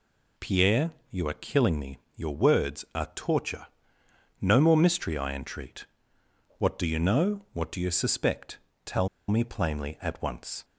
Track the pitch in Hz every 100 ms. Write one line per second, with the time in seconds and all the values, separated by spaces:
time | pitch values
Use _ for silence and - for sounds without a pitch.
0 | _ _ _ _ - 92 95 113 165 -
1 | _ 92 76 76 - 139 117 76 67 71
2 | _ - 80 73 135 127 71 69 - 80
3 | 78 - - 151 - - - _ _ _
4 | _ _ _ _ 92 117 160 156 170 -
5 | - 73 69 69 73 - 65 - - _
6 | _ _ _ _ _ _ 98 - 82 80
7 | 85 120 190 202 _ 85 80 - 90 -
8 | 127 - 123 - - - _ _ - -
9 | 95 _ - 110 117 - 82 73 73 78
10 | 87 - 73 60 - - -